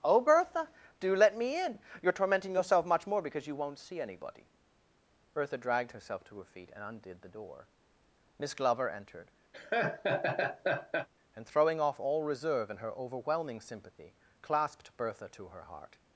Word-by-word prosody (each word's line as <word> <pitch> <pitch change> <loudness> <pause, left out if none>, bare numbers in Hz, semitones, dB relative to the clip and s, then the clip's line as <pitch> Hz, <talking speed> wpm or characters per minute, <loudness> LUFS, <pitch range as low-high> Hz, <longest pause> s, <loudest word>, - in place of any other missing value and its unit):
"Oh, - - +8
Bertha, 325 +3 +5 0.3
do 190 +1 +2
let 210 +2 +8
me 265 +10 -1
in. 330 - -3 0.2
You're 180 - +5
tormenting 190 0 +1
yourself 185 -2 +4
much 170 -1 +3
more 205 0 0
because 150 -6 -6
you 150 -1 -7
won't 145 0 -5
see 180 +2 -9
anybody." 90 - -11 0.8
Bertha 145 -3 -3
dragged 120 0 0
herself - - -10
to 105 - -17
her 95 - -14
feet 90 -2 -19
and 105 - -13
undid 100 -4 -13
the - - -19
door. 110 +4 -16 0.7
Miss 145 -1 -5
Glover 130 -1 +2
entered, 100 0 -14 2.0
and 110 +1 -15
throwing 155 +5 +4
off 145 -1 +1
all 150 +3 0
reserve 145 -7 -1
in 105 - -9
her 110 0 -7
overwhelming 130 0 -4
sympathy, - - -17 0.3
clasped 150 -1 -2
Bertha 115 -2 -6
to - - -16
her - - -17
heart. - - -17
150 Hz, 160 wpm, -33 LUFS, 120-185 Hz, 2.0 s, Oh